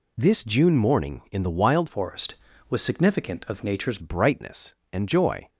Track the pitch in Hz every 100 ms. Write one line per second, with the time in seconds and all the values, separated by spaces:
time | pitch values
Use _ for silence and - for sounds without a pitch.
0 | _ - 147 220 110 110 175 147 107 135
1 | 71 69 _ 98 90 82 107 156 165 104
2 | 90 - - - _ _ _ 123 - 113
3 | 180 196 - 87 - 101 104 98 - 95
4 | 80 87 120 - - - - _ _ 92
5 | 101 175 151 - -